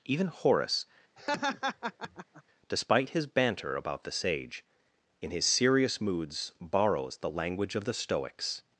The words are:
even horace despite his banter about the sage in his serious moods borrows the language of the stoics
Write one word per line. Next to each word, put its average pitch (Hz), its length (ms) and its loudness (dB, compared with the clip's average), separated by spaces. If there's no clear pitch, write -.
even 165 220 2
horace 101 580 2
despite 123 400 2
his 156 180 -2
banter 110 480 0
about 71 280 -4
the - 80 -8
sage 71 520 -4
in - 100 -6
his 85 140 -2
serious 131 560 4
moods 85 580 -2
borrows 85 580 2
the 82 120 -4
language 87 460 -2
of 104 100 -2
the 120 80 -2
stoics - 680 -4